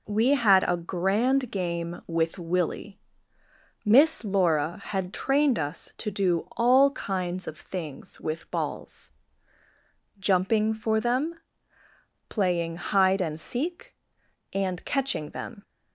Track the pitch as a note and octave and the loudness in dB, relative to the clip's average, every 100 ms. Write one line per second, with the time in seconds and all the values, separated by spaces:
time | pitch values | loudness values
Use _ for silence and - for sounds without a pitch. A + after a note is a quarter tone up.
0 | - G#3 A#3+ C#4 A3+ F#3+ - F3 E3+ F3 | -2 0 2 2 4 4 4 -2 -4 -2
1 | F#3 G#3 B3 C4+ B3+ G3+ F3+ E3+ E3+ F3 | 0 2 2 0 0 -4 -2 -2 -4 -8
2 | - E3 E3 - E3 F3+ F3 - - - | -4 0 0 -2 0 0 2 -4 -10 -16
3 | _ _ _ _ _ _ _ _ G3+ A#3 | _ _ _ _ _ _ _ _ 6 6
4 | D#4+ - G#3 F#3+ F3 D#3 D3+ F#3+ - G3 | 6 0 0 2 2 2 -2 -6 -4 -4
5 | F3+ - - C#4 D4 G#3 D3 E3 - - | -4 -8 0 2 4 2 -2 -4 -10 -6
6 | G#3+ G#3 F#3+ E3+ - - A#3+ C4 C#4 C#4 | -6 0 2 2 -2 -2 4 6 4 0
7 | - F#3+ F3+ F3+ - - - F#3 D#3 C#3 | -4 -2 -2 -4 -6 -8 -6 -4 -4 -8
8 | - - D#3+ D#3+ - E3+ D3 A2+ - - | -8 -4 -4 -4 -4 -2 -2 -4 -10 -12
9 | - _ _ _ _ _ _ _ _ _ | -12 _ _ _ _ _ _ _ _ _
10 | _ _ G3 F#3 F#3+ G#3+ G#3+ A3 A3+ A3 | _ _ 0 0 2 0 0 -2 -2 0
11 | A#3 B3+ D#4+ E4+ _ _ _ _ _ _ | 0 -2 -2 -6 _ _ _ _ _ _
12 | _ _ _ - F#3 F3 E3 E3+ - G3+ | _ _ _ -2 0 0 -2 -6 -2 2
13 | F#3+ F#3+ E3+ D3+ - A#3+ E4+ - - _ | 2 2 -2 -4 -4 -2 -2 -4 -20 _
14 | _ _ _ _ _ G3 F#3+ F3+ - C#4 | _ _ _ _ _ -2 -2 -4 -2 -4
15 | C4 D#3+ D3+ - G#2+ C#3+ _ _ _ | -2 -6 -6 -8 -8 -10 _ _ _